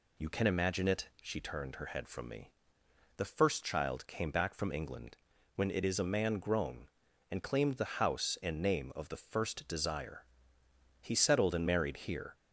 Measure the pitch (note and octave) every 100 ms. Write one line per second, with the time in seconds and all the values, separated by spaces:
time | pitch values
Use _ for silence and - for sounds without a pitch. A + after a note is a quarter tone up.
0 | _ _ D#2+ - A2 F2+ F2+ F#2 F#2 F#2+
1 | - - - D#2 - D2+ C#2 - D2 C2+
2 | B1+ - A#1+ A1 G1+ _ _ _ _ _
3 | _ - G2+ - D3+ - - E2+ C#2 C2
4 | - - - E2+ F#2 - G2 C#2+ D2 B1
5 | A#1 - _ _ _ - G2 F2+ F#2+ F#2+
6 | F2+ G#2 A2 G#2 G#2 A2 D2 B1 B1+ _
7 | _ _ _ F#2+ - C3+ C#3+ C3 G#2+ -
8 | G2+ C2+ - - F2 D#2 F#2+ E2+ C2 C#2+
9 | D#2 - - A2 A2 - - E2 D#2+ D2+
10 | - - - - - _ _ _ _ _
11 | - A#2 - C#3 F#2+ E2+ E2+ F2 D2 -
12 | - D#2+ - - _